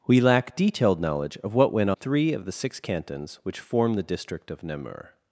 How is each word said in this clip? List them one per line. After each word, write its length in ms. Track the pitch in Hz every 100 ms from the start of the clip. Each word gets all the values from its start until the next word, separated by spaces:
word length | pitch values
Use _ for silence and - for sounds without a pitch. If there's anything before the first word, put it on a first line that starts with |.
| -
We 120 | 123
lack 360 | 123 123 -
detailed 440 | - 208 - 113 87
knowledge 380 | 82 73 73 -
of 160 | 101
what 180 | 113 135
went 200 | 110 98
three 420 | 95 131 147 160
of 140 | 127 95
the 60 |
six 280 | - 131 -
cantons 600 | - 87 - 71 71 -
which 180 | - -
form 360 | - 120 117
the 80 | 107
district 480 | 87 90 - 82 -
of 100 | 82
Namur. 540 | 82 73 64 50 - _ _